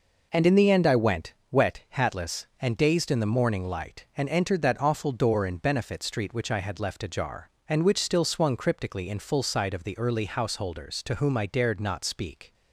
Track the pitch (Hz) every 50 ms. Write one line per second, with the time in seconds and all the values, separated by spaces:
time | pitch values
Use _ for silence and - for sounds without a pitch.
0 | _ _ _ _ _ _ - 165 165 175 190 202 202 202 196 185 170 156 131 120
1 | 110 110 92 82 - - _ _ _ _ - 135 120 92 - - _ _ - -
2 | 127 117 - 95 85 - - - - _ _ _ - 127 113 - 151 151 165 175
3 | - - 147 117 107 104 113 127 120 117 107 95 92 92 90 82 78 - - -
4 | - _ _ - 143 135 151 175 180 - 202 175 151 131 120 - 135 147 151 -
5 | - 151 127 107 139 117 113 107 98 92 90 87 - 139 143 123 - - 95 -
6 | - - - 120 104 90 - 113 - - 117 101 90 104 98 - 104 92 - -
7 | - 90 - - 85 73 - - - _ _ _ _ - 156 156 165 196 208 -
8 | - - - 175 160 - - - 165 147 123 - - 170 165 _ - 101 - 98
9 | 90 92 104 101 - - 151 143 123 - - 123 101 98 95 87 82 104 92 -
10 | 117 120 117 110 107 95 - - 117 104 - - 104 90 82 76 71 - - -
11 | - - 123 - 143 143 135 117 104 95 - 127 123 117 107 90 104 101 90 -
12 | - - - - 98 78 - _ - - _ _ _ _